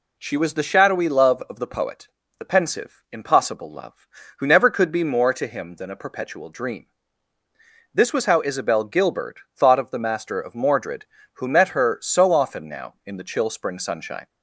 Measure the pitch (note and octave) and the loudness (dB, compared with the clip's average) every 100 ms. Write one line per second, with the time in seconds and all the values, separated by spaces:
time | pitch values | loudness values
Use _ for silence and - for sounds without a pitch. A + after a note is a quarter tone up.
0 | _ _ - C#3+ D#3+ D#3 C#3+ F#3+ G3 F#3 | _ _ -6 -2 0 -2 2 6 6 4
1 | E3+ C3+ C3 B2 - A2+ A#2+ - B1+ - | 2 6 6 4 -4 -10 -8 -6 -6 -8
2 | - _ _ _ - F#3 E3 - - _ | -20 _ _ _ 0 0 0 -8 -12 _
3 | _ A2+ - D#3+ - - D#2+ C#2+ A#1 _ | _ -16 2 2 2 -10 -12 -14 -18 _
4 | _ - - _ C#3 E3 A#3 - F3 E3+ | _ -20 -20 _ 4 4 4 2 0 0
5 | D#3+ A#2+ B2 B2+ B2+ A2+ F2 F2 F#2 G2 | -2 2 0 0 -8 -8 -12 -12 -12 -10
6 | - - - F2 D#2+ - B2 G#2 _ _ | -12 -10 -12 -12 -14 -10 -8 -8 _ _
7 | _ _ _ _ _ _ _ _ _ - | _ _ _ _ _ _ _ _ _ 0
8 | A#3+ C#4 A3 E3 C#3 C3+ A2+ A2 G#2+ E3 | 2 2 2 2 0 -4 0 0 2 0
9 | F#3+ F2 A#1+ - _ _ C3+ C3 A#2+ B2 | 2 0 -10 -14 _ _ 4 4 0 -6
10 | A2+ A2 - F#2+ - A2+ C3+ C#3 F#2+ C2+ | -4 -4 -4 -6 -6 -2 0 0 -2 -10
11 | - _ _ - B2+ D3+ F#3 D3 A#2+ - | -12 _ _ -10 0 2 2 2 -2 -2
12 | - - F#3 D#3+ B2+ F#2+ D#2 C#2 B1+ _ | -2 2 4 4 0 -6 -12 -12 -14 _
13 | - G2 F#2 - A2 - G2+ F#2 - E2 | -12 -12 -6 -4 -4 -4 -8 -8 -8 -8
14 | - - - _ | -8 -12 -14 _